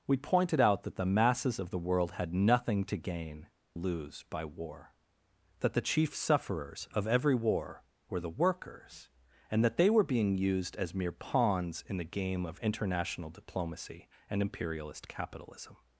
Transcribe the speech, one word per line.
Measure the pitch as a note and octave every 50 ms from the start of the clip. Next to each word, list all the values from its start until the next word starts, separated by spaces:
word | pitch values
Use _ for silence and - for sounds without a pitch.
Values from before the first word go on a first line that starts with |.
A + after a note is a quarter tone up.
| _
We | - C#3
pointed | B2+ - - - F3+ F#3 F3 - C#3
out | B2 G#2+ G2+ - -
that | F#2 -
the | - F#2
masses | F#2 F#2+ G#2 A2+ B2 B2 - - C3 A2 -
of | F#2 F2+
the | - F2+
world | E2+ F2 F2+ F2+ F2 E2+
had | - - F2+ E2 E2+
nothing | F#2 G2 G#2+ A#2+ A#2+ - - G#2 G2 F#2+
to | - G#2+
gain | F2 - F#2 F2 E2+ E2 D#2+ D2+ D2+ - - _ _ _ _ _
lose | E2+ F2 F#2 F2 E2 D2 D2 - - - _
by | - E2 D#2+
war; | D2+ D2+ E2 E2 D#2 D2+ D2 D2 - _ _ _ _ _ _ _ _ _ _ _ _ _ _
that | - - -
the | B2 -
chief | - - D#3 D#3+ D3+
sufferers | - - - - D#3 C#3+ - - F#2 D#2+ C#2+ C#2+ - - - -
of | - G#2+ G2+
every | G#2+ A#2 B2+ C3 D3 C3+
war | A#2 A2+ A2+ G2 E2 D2+ D#2+ D#2+ - _ _ _ _ _ _
were | - F2+
the | E2+ E2+
workers, | E2 A#2 E3 F#3 F3+ - - - - - - - - - - _ _ _ _ _ _ _ _ _
and | A2 A2 A#2
that | A#2 -
they | - F3 G3+
were | A3 A3+
being | F3+ - B2+ A#2 G#2+ G2+ G2
used | F#2 F#2+ F#2+ F#2+ F#2+ F2+ - -
as | - F#2+ E2+
mere | F#2 F#2+ F2+ F2
pawns | E2+ _ - - - C3+ A#2+ G#2+ G2 F2+ F2 F2 E2 - -
in | - F#2+ F#2
the | F2
game | E2 - G2 F#2+ F#2 F#2 F2+ F2+
of | E2 F2 -
international | - A2 G#2+ - G#2+ F#2+ F#2 F2 F2 - - - E2+ D#2
diplomacy | D#2 - _ - - F#2+ F2 E2 D#2+ - - - - F2 - _ - - _ _
and | G#2 G2+
imperialist | G2+ G2 - - F2+ E2 D#2+ D#2 D2+ D2+ - - -
capitalism. | - - - F#2 - - D#2 - - - - - - G#2+ _ _ _ _